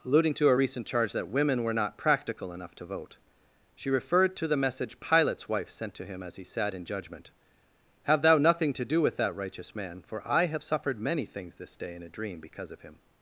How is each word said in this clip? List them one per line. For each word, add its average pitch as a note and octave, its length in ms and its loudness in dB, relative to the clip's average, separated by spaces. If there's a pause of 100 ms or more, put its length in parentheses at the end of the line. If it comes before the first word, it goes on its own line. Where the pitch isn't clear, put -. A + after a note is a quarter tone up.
Alluding D#3 320 4
to D3+ 120 4
a C3 80 8
recent B2+ 320 2
charge A#2 260 0
that G2 160 -2
women C3 340 2
were A2+ 120 0
not A2 240 -2
practical A2+ 560 -2
enough F2+ 220 -10
to F2 100 -12
vote, F2 320 -8 (580)
she - 140 -6
referred F3+ 480 4
to E3 100 -2
the D3+ 80 2
message C3+ 460 -2
Pilate's D3+ 480 2
wife G#2 200 0
sent G#2+ 260 -8
to F#2+ 100 -8
him F#2+ 180 -8
as F2 120 -10
he F#2+ 80 -12
sat G#2 300 -2
in F2+ 120 -8
judgment,' F#2+ 460 -8 (720)
Have D3 180 4
thou D#3+ 160 6
nothing D#3 360 4
to B2 120 -2
do D#3+ 160 2
with C3 160 2
that G2+ 180 0
righteous F#2 400 -8
man; F#2 260 -8
for - 240 -8
I D3 200 2
have D#3 180 -6
suffered C3+ 380 -2
many C3+ 260 -2
things F2+ 300 -12
this - 200 -14
day F2 200 -8
in F2 80 -12
a E2+ 60 -14
dream G2+ 300 -8
because E2 300 -12
of E2 120 -14
him." D#2 180 -18 (220)